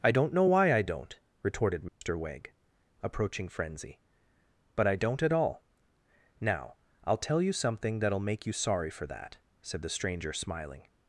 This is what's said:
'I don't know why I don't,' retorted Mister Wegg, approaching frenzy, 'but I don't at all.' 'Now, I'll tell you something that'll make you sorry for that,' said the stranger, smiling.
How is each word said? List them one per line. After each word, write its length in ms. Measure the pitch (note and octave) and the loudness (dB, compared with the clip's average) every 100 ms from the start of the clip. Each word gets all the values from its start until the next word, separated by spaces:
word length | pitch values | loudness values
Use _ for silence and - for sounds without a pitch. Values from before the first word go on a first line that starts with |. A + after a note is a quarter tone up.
'I 80 | A#2+ | 4
don't 220 | B2+ D3 | 4 4
know 120 | E3+ | 4
why 300 | F#3 F#3 F#3+ | 6 6 6
I 80 | A2+ | 4
don't,' 380 | F2+ D#2 - - _ _ | 2 -4 -6 -18 _ _
retorted 400 | G2+ - G#2+ E2+ | -4 2 0 0
Mister 340 | F2 _ - E2 | -6 _ -4 -2
Wegg, 360 | D#2+ C#2 - _ _ _ _ _ | -4 -8 -16 _ _ _ _ _
approaching 460 | - - G#2 - F#2 | -6 -2 -2 -2 -8
frenzy, 500 | - D#2+ D#2 - - _ _ _ _ _ _ _ | -6 -6 -6 -14 -16 _ _ _ _ _ _ _
'but 140 | - G2+ | 0 2
I 80 | G2 | 4
don't 260 | A2+ C#3 | 0 2
at 120 | D#3+ | 2
all.' 320 | E3 D3 - _ _ _ _ _ _ _ _ | 2 2 -2 _ _ _ _ _ _ _ _
'Now, 360 | A2 E2+ B1 - _ _ | -2 -2 -4 -18 _ _
I'll 140 | - A2 | 0 0
tell 240 | - D#3 | 2 2
you 100 | F#3+ | 2
something 480 | F#3 B2 A2+ A2+ A2 | 2 -2 0 -2 0
that'll 220 | G#2 G2 | 0 2
make 240 | G2+ G#2+ A2 | 0 -2 -4
you 80 | |
sorry 360 | - - F#2+ D#2+ | -2 0 0 -2
for 160 | - D2+ | -6 -8
that,' 320 | B1+ - - _ _ | -8 -12 -16 _ _
said 200 | - F2 | -10 -6
the 80 | E2 | -6
stranger, 420 | - G2 F2+ D#2 | -4 -4 -2 -6
smiling. 560 | - - E2 D2+ C2+ - _ | -6 -8 -8 -8 -14 -20 _